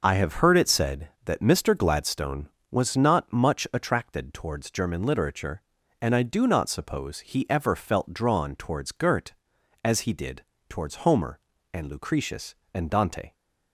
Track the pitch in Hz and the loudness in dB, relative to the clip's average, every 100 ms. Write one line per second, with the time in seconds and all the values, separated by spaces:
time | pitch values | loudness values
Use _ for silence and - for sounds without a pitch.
0 | 95 95 87 - 170 180 - - 73 69 | 4 2 0 4 6 6 4 2 0 -2
1 | 78 _ - 82 110 180 - 208 87 73 | -12 _ -6 0 4 4 4 2 2 2
2 | - - 71 69 71 _ _ 123 127 135 | -2 -4 -4 -6 -10 _ _ -2 0 4
3 | 143 170 - 120 131 - - 123 - 120 | 4 4 2 2 2 2 -4 -6 -2 -2
4 | - 76 67 - 80 73 - - 90 85 | -2 -8 -8 -10 -8 -8 -6 -2 -2 0
5 | 113 135 73 - 73 78 _ _ _ _ | 0 0 -2 -4 -8 -8 _ _ _ _
6 | 117 120 120 208 254 147 - - - 69 | 0 2 2 0 2 2 2 -6 -6 -8
7 | 67 - - 135 - 147 123 92 - 101 | -8 -12 -6 -4 0 0 0 -2 0 0
8 | - 82 117 101 71 69 - 76 69 - | 0 -2 0 2 0 -8 -6 -6 -6 -2
9 | 175 123 - _ _ _ _ _ 117 113 | 0 0 -2 _ _ _ _ _ 0 0
10 | - 90 65 64 _ _ _ - 76 - | 0 -4 -6 -10 _ _ _ -8 -8 0
11 | 170 139 67 65 _ _ _ 90 71 71 | 4 4 2 -8 _ _ _ -10 -8 -10
12 | - 156 - - - - _ 95 82 104 | -4 -4 -4 -10 -12 -18 _ -6 -2 0
13 | 98 - - _ _ _ _ | 0 -4 -14 _ _ _ _